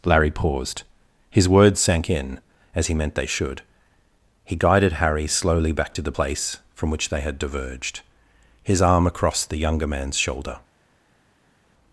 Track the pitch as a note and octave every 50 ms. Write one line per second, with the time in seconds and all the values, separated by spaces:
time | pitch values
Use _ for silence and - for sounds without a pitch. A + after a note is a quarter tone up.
0 | - F2 E2 D#2+ D2+ D#2 D#2 - - E2 C#2+ C2+ C2 - - - - _ _ _
1 | _ _ _ _ _ _ - G#2 F2+ F2+ F#2+ G2 G2+ G#2 G2+ - - - F2+ E2
2 | D#2+ - F2+ D2 C2+ C2 C2 - _ _ _ _ _ _ - F2 E2 - E2 D#2
3 | D#2 D2 - C#2+ C#2+ C#2+ - - F2 C#2 - - - _ _ _ _ _ _ _
4 | _ _ _ _ _ _ _ _ _ - F#2 E2+ F#2 E2+ F#2 G2+ G2 F#2 D#2 D2+
5 | E2 D#2+ D2+ D2+ D#2 D#2 - - - F2+ E2 E2+ D#2+ D#2+ D#2 D2 D2 - - -
6 | C#2+ D2+ C#2+ - D2+ C#2 D2 - - - - - _ _ _ - - D#2 D#2 D#2
7 | - - E2 D2+ C#2+ D2+ C#2+ C2+ D2+ C#2 C#2 C#2 C2 B1+ B1+ B1 - - - -
8 | - _ _ _ _ _ _ _ _ _ _ _ _ - G2 F2 F#2 F2 F2+ F2
9 | F2 F2 - - - E2 - - - - D#2+ D#2 D#2 D#2 D#2+ D#2 D#2 D2 C#2+ C#2
10 | C2+ C2+ - - - - C2 C2+ C#2 C2 B1 - _ _ _ _ _ _ _ _
11 | _ _ _ _ _ _ _ _ _ _ _ _ _ _ _ _ _ _